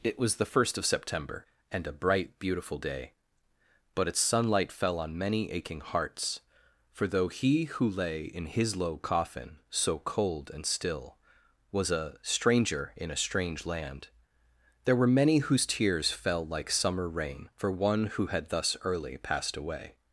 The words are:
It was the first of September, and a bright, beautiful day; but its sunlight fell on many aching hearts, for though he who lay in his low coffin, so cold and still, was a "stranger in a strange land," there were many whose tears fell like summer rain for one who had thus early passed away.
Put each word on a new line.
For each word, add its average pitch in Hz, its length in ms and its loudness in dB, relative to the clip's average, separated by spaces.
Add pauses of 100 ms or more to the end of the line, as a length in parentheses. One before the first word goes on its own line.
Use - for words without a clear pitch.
It 113 140 0
was 117 200 2
the 104 100 2
first - 320 2
of 92 60 -4
September, - 600 -4 (260)
and 90 140 -4
a - 60 -4
bright, 90 480 0
beautiful 87 400 -2
day; 69 380 -6 (840)
but 92 100 2
its - 140 0
sunlight 113 500 4
fell 90 260 0
on 80 220 -4
many 104 320 0
aching 82 300 -6
hearts, - 580 -4 (540)
for 101 160 0
though 92 180 2
he 147 380 2
who 123 260 0
lay 85 320 -4
in 82 240 -6
his 110 300 0
low 85 200 0
coffin, 78 640 -2 (120)
so 80 280 0
cold 87 560 -2
and 76 100 -8
still, 73 520 -4 (560)
was 95 180 0
a 80 320 -2
"stranger 113 720 2
in 82 160 -8
a 73 60 -6
strange 87 500 -2
land," 78 400 -6 (800)
there 127 100 4
were 123 260 6
many 151 180 6
whose 139 280 4
tears 92 460 2
fell 85 340 -2
like 78 240 -6
summer 90 380 0
rain 73 480 -6
for 101 120 -2
one 104 380 2
who 95 200 0
had 82 240 -4
thus - 340 0
early 80 320 -2
passed - 400 -4
away. 76 400 -8 (160)